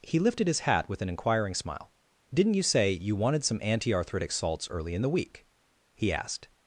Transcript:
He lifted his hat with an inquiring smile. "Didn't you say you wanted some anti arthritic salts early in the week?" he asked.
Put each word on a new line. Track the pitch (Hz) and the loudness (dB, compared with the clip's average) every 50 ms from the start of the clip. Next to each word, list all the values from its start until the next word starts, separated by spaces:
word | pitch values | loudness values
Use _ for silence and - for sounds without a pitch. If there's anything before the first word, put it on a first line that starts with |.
| - | -6
He | - - | 0 0
lifted | 160 185 240 240 - 214 | 2 2 2 2 2 0
his | 175 156 - | 0 0 0
hat | - 147 113 82 - - | 2 2 2 2 2 -2
with | 98 - | -6 -4
an | 101 92 | -4 -4
inquiring | 90 - - 117 113 110 107 98 90 | -4 -2 0 0 2 2 0 -2 -4
smile. | - - 87 71 - - _ _ _ _ _ _ _ _ _ | -6 -6 -8 -10 -10 -12 _ _ _ _ _ _ _ _ _
"Didn't | 127 151 196 226 208 | 2 2 4 4 2
you | 196 | 2
say | 180 - - 127 104 98 | 2 2 4 4 4 4
you | 98 85 90 104 107 | 2 0 0 -2 0
wanted | 98 107 127 151 151 - | 2 2 2 2 0 0
some | - 117 104 | -2 -2 -2
anti | - 107 110 113 - 120 | 0 0 0 0 2 0
arthritic | 104 90 87 - - 92 87 78 | 0 0 0 -2 -2 -4 -2 -2
salts | - - - 85 80 78 - - | -4 -2 -2 -2 -2 -2 -6 -6
early | - 85 78 82 85 | -6 -6 -4 -2 -2
in | 92 | -2
the | 123 139 | 0 0
week?" | 165 175 - - - - _ _ _ _ _ _ _ _ _ _ | 0 -2 -2 -4 -12 -20 _ _ _ _ _ _ _ _ _ _
he | _ - 110 98 | _ -2 0 0
asked. | 80 - - - - - - - _ _ _ | 0 -2 -4 -8 -10 -12 -12 -20 _ _ _